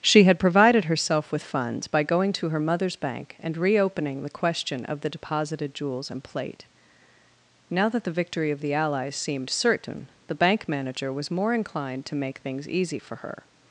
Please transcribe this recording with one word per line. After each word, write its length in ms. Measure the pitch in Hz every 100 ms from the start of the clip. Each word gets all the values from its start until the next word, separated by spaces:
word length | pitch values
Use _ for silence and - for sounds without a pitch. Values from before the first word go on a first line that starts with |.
She 200 | - 214
had 160 | 185 180
provided 460 | 185 185 226 233
herself 460 | 160 160 - 156 -
with 120 | 147
funds 420 | - 143 120 113
by 160 | - 156
going 320 | 151 175 196
to 160 | 190 165
her 100 | 156
mother's 360 | 156 170 185
bank 420 | - 143 120 139 -
and 160 | 165
reopening 680 | 160 185 214 190 190 147 135
the 80 | 143
question 520 | - 170 165 - 131
of 160 | 113 147
the 100 | 156
deposited 640 | 151 - 151 151 156 147
jewels 340 | - 143 127 139
and 140 | 131
plate. 420 | - 143 135 - - _ _ _ _ _ _ _ _ _ _
Now 180 | 175 214
that 160 | 233
the 80 | 180
victory 380 | 165 170 175 156
of 120 | 143
the 120 | 147
Allies 420 | 147 156 143 135
seemed 360 | 135 - 139 131
certain, 560 | - 240 - - - 135 _
the 100 | -
bank 320 | 151 175 214 -
manager 460 | 143 131 131 135
was 160 | 135 147
more 240 | 175 214
inclined 540 | 233 208 160 135 131 -
to 80 |
make 240 | 147 135 139
things 280 | 139 135 147
easy 300 | 180 175 135
for 200 | - 117
her. 260 | - - _ _ _